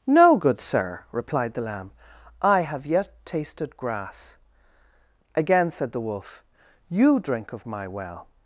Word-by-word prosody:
"No, 335 Hz, +4 st, +10 dB
good 140 Hz, -, +2 dB
sir," 90 Hz, -1 st, 0 dB
replied 120 Hz, 0 st, -3 dB
the 120 Hz, -, -5 dB
Lamb, 100 Hz, -4 st, -8 dB, 0.5 s
"I 195 Hz, -1 st, +6 dB
have 145 Hz, -4 st, -7 dB
yet 180 Hz, +6 st, +1 dB, 0.2 s
tasted 155 Hz, -2 st, -4 dB
grass." 110 Hz, -6 st, -5 dB, 1.0 s
Again 170 Hz, +2 st, +3 dB
said 140 Hz, -5 st, -1 dB
the 125 Hz, -, -5 dB
Wolf, 105 Hz, -3 st, -8 dB, 0.5 s
"You 260 Hz, +9 st, +5 dB
drink 125 Hz, -, -5 dB
of 115 Hz, -5 st, -12 dB
my 105 Hz, -4 st, -8 dB
well." 95 Hz, -3 st, -11 dB
130 Hz, 140 wpm, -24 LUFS, 105-175 Hz, 1.0 s, No